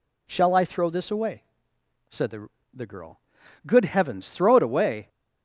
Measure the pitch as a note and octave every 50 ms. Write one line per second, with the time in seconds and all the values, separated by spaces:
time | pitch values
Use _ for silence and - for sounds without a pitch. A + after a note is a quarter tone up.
0 | _ _ _ _ _ _ - - F3+ F3+ F#3 F#3 F#3 - - - F3 E3+ E3 F3+
1 | F3+ - G#3 G#3+ A3 G#3+ C3+ - _ _ _ _ _ _ _ _ _ _ _ _
2 | _ _ - - D3 G#2+ A2+ G#2 G#2 - _ _ _ _ _ C3 A#2+ G#2 G2+ F#2
3 | E2 D#2+ D#2 _ _ _ _ _ _ - - _ _ C#3+ F#3+ B3 G#3 - - G3
4 | F3+ C#3+ G#2 F#2+ - - - - F3 G#3 B3+ B3 D3 A#2 A#2 D#3+ G#3+ D#3+ A#2 G#2+
5 | G2+ _ _ _ _ _ _ _